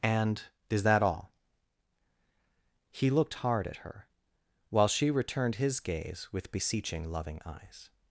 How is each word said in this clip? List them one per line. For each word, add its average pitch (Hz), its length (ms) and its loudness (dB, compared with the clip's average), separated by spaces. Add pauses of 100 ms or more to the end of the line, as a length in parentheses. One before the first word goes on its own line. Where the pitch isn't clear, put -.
"And 110 400 2 (280)
is 104 140 0
that 107 200 6
all?" 85 280 0 (1600)
He - 200 0
looked 143 260 2
hard 113 320 -2
at 82 100 -10
her, - 300 -14 (640)
while 104 180 6
she 147 240 2
returned 127 440 0
his 135 240 -2
gaze 82 520 -6
with 95 200 -6
beseeching 92 580 -4
loving 80 360 -6
eyes. - 460 -16 (180)